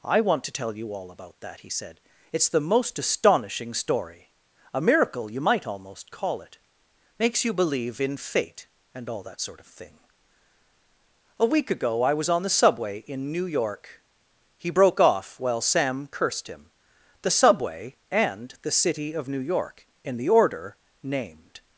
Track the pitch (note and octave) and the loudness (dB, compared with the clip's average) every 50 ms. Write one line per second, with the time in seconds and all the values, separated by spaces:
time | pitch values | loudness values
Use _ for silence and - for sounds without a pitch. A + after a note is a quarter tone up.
0 | - - D3+ G#3+ A3 G3+ E3 C3+ - - - - B2+ A2+ G#2+ G#2 A2+ G#2+ G2+ G2 | -2 2 2 2 4 2 0 0 -2 -8 -8 -6 -6 -6 -6 -6 -8 -8 -8 -10
1 | F#2 F2+ F2+ F2+ F#2+ F2 - _ - F#2+ F2 - - F#2 - - G#2+ E2+ E2 _ | -10 -12 -14 -16 -16 -18 -16 _ -14 -14 -14 -14 -12 -8 -8 -8 -8 -10 -16 _
2 | _ _ _ _ _ _ - - - - - D#3+ D3 E3 G#3 B3 A#3 - - D#3+ | _ _ _ _ _ _ -2 -2 0 2 2 0 2 4 2 2 2 0 -6 -6
3 | C3 - - - - G#3 F3+ C#3 G#2+ G2 - - A#2 A#2 A2+ - - - C#3 A#2 | -2 -2 -2 4 6 6 6 4 0 -6 -8 -8 -8 -6 -8 -6 -2 -2 -2 -2
4 | F2+ E2 E2+ E2+ - _ _ _ _ _ _ _ _ - - C3 D#3 G#3 D4 E4 | -2 -8 -14 -20 -20 _ _ _ _ _ _ _ _ -6 -4 0 2 4 4 4
5 | C4+ - - B2+ A2 G#2+ A2 C3 D3+ F#3+ A#3+ G3 - A#2+ G2+ G2 F#2+ F#2+ G2 - | 2 0 0 -8 -8 -6 -6 -2 0 0 0 0 -2 -6 -8 -8 -10 -14 -16 -16
6 | - - - - - F3+ C#3 G2+ E2 - - _ _ _ _ _ _ _ _ _ | -18 -18 -10 -6 -4 -4 -4 -6 -8 -16 -20 _ _ _ _ _ _ _ _ _
7 | _ _ _ _ - A#3+ A#3 - - A#3 G3+ E3+ F3+ D#3+ C#3 B2+ A#2 A#2+ A2+ - | _ _ _ _ -2 0 0 -2 -2 -2 0 0 0 2 0 -2 -2 -4 -2 -2
8 | C#3 C3+ C#3+ C#3 - - - F#3+ F2 E2 _ - - _ _ _ _ _ _ C3 | -2 -2 -2 -6 -10 -2 -2 -2 -2 -2 _ -20 -20 _ _ _ _ _ _ -12
9 | A#2+ A#2 A#2 G2+ F#2 F#2+ F2+ - - - E2+ - D#2+ - - - F2+ D#2 D2+ D2+ | -8 -8 -8 -8 -10 -12 -10 -10 -10 -10 -10 -16 -20 -20 -18 -18 -18 -18 -18 _
10 | _ _ _ _ _ _ _ _ _ _ _ _ _ _ _ _ _ _ _ _ | _ _ _ _ _ _ _ _ _ _ _ _ _ _ _ _ _ _ _ _
11 | _ _ _ _ _ _ _ - A3+ A#3 D4 D#4 - - F#3 B2 C3+ A#2+ A2+ A#2 | _ _ _ _ _ _ _ 0 2 4 4 0 2 0 -4 -2 0 -2 0 2
12 | B2 C3+ D3+ D3+ D3+ E3+ E3+ E3+ F#3 G3 - - - G#3 B2+ A2 A2+ G#2 G2+ G#2+ | 2 2 2 0 0 0 0 0 0 0 2 6 6 6 4 4 -6 -6 -6 -8
13 | - - C#3 C3 C3+ C#3+ D#3 F3 F#3 F3+ D#3 C3+ A2+ G#2+ G2+ - - - - _ | -10 -10 -8 -6 -6 -4 -4 -4 -4 -2 0 0 0 0 -2 -8 -14 -20 -20 _
14 | _ _ _ _ _ _ _ _ _ _ _ _ - F3 D3+ F3 G3 F#3 F3+ - | _ _ _ _ _ _ _ _ _ _ _ _ -6 0 6 6 6 6 8 6
15 | F3+ D3 G#2 F#2+ - - - - B2+ B2+ A#2 A#2 - - - F3 D3 C3 C3 C3+ | 6 6 6 4 -4 -10 -12 -4 -2 -2 -2 0 0 0 2 2 0 0 -2 -4
16 | D3 C#3+ - - F3 C3 - - - - F2 D2 D2 _ _ _ _ _ _ _ | -8 -10 -4 -2 -2 -2 -2 -6 -10 -12 -16 -16 -18 _ _ _ _ _ _ _
17 | _ _ _ _ - F#3+ - - - A#3+ G#3 D#3 B2 F#2 D#2+ E2 G2+ B2+ _ _ | _ _ _ _ -2 0 4 6 8 8 8 6 2 -4 -4 -8 -12 -12 _ _
18 | _ _ F3+ G#3 A3+ C#3+ G2 G2+ A#2+ C3 - _ - D#3 - - - F3+ D3+ D#3 | _ _ 0 0 0 0 -2 -6 -12 -16 -16 _ -6 -2 -2 0 0 0 -2 -2
19 | D3+ D3+ D#3 E3 C3 C3 C#3 C3+ C3 D3+ F3+ D#3 F#2 - - - _ _ _ _ | -6 -6 -6 -6 -6 -4 -4 -4 -2 -2 -2 -2 -2 -4 -10 -20 _ _ _ _
20 | _ C#3+ B2+ A#2 B2 D#3+ A3 A3+ G#3 C#3 G2+ E2 E2+ G2+ - _ _ _ _ _ | _ -8 -6 -4 0 4 6 6 6 6 2 -4 -10 -12 -16 _ _ _ _ _
21 | - C3+ C#3 C3+ A#2+ A#2+ A#2+ - _ _ _ - _ _ _ | -8 -4 -4 -4 -4 -6 -12 -20 _ _ _ -20 _ _ _